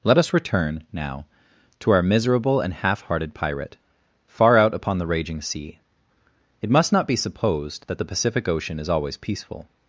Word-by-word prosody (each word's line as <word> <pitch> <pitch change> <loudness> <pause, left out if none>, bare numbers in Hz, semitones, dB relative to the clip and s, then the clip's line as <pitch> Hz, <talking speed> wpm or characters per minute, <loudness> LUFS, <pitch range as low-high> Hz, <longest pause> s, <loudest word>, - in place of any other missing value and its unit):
Let - - +6
us 175 0 +4
return, 80 - 0
now, 70 -3 -8 0.5
to - - +3
our 95 - +6
miserable 120 +7 +3
and 90 -6 -3
half 95 +5 -1
hearted 80 -2 -4
pirate, 70 -4 -5 0.5
far 115 +1 +6
out 110 0 +6
upon 100 -2 -3
the 85 - -3
raging 80 -1 -3
sea. 75 +1 -7 0.8
It 110 - -5
must 160 - +5
not 190 - +4
be 125 -5 0
supposed 75 -5 -3
that - - -6
the - - -4
Pacific - - -1
Ocean 80 -1 -3
is 75 - -8
always 75 -5 -2
peaceful. - - -9
85 Hz, 175 wpm, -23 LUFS, 75-115 Hz, 0.8 s, Let